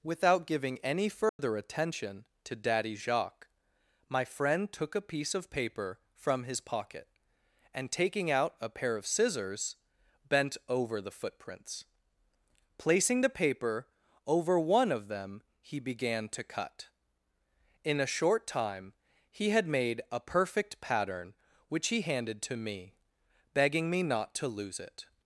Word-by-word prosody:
Without 175 +2 +4
giving 135 -5 -1
any 185 +11 +1
further 190 - 0
attention 115 -4 -4 0.2
to 125 - -7
Daddy 110 -1 +1
Jacques, 120 +3 -1 0.6
my 130 -1 +1
friend 150 +10 +1
took 155 +1 -5
a 210 - +1
piece 160 -3 -3
of 185 -1 -4
paper 115 -8 -3
from 130 -4 -1
his 125 -2 -2
pocket, - - -6 0.6
and 130 -1 -6
taking 180 -1 +2
out 135 -1 +3
a 115 - -5
pair 115 0 -1
of 105 - -10
scissors, 110 - +1 0.5
bent 140 -1 +4
over 120 -4 0
the 100 0 -10
footprints. - - -9 0.9
Placing 185 +10 +5
the 270 - +6
paper 130 - 0 0.4
over 170 +4 +4
one 210 +11 +5
of 105 -3 -2
them 100 0 -8 0.2
he 145 - -7
began 115 -4 -2
to - - -5
cut. - - -8 0.9
In 150 -2 +2
a 135 - +3
short 170 - +3
time 100 -5 -3 0.4
he 210 0 0
had 220 -4 +5
made 125 -6 +1
a 120 - -2
perfect 190 - +1
pattern 95 -1 -2 0.3
which 160 +1 +1
he 230 -1 +2
handed 120 - -2
to 130 - -3
me, 100 -4 -8 0.6
begging 150 +4 +4
me 180 +1 +2
not 125 -11 0
to 145 - -1
lose 105 -6 -6
it. - - -13
135 Hz, 145 wpm, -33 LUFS, 110-170 Hz, 0.9 s, the